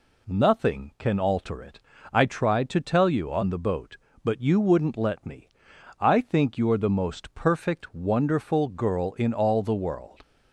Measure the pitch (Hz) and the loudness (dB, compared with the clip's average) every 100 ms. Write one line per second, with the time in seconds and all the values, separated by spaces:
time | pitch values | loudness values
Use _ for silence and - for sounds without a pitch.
0 | _ _ - 95 160 220 117 69 71 _ | _ _ -6 0 2 2 0 -2 -14 _
1 | 123 101 95 95 - 64 80 - _ - | -2 0 0 0 -4 -12 -14 -20 _ -20
2 | - 113 131 - 117 107 135 175 - 170 | -2 0 0 0 0 0 0 -4 0 2
3 | 185 127 76 76 98 90 87 82 60 - | 2 0 -2 -2 -2 -2 -2 -4 -6 -20
4 | _ _ 120 113 127 196 202 170 151 113 | _ _ -4 -2 2 2 4 2 2 -2
5 | 110 101 - - _ _ _ - - - | -4 -4 -12 -16 _ _ _ -20 -20 0
6 | 110 202 247 160 139 - 113 113 104 98 | 2 2 2 2 2 2 0 2 2 0
7 | 90 - - - 165 170 - 165 - 85 | 0 -6 -16 -2 0 0 -4 -6 -10 -6
8 | 92 110 143 156 - 156 143 90 113 90 | -2 0 2 -2 0 -2 -2 -2 -2 0
9 | 90 - 117 110 110 110 104 107 92 65 | -4 -2 -4 0 0 0 0 -2 -2 -6
10 | 58 _ - _ _ | -12 _ -20 _ _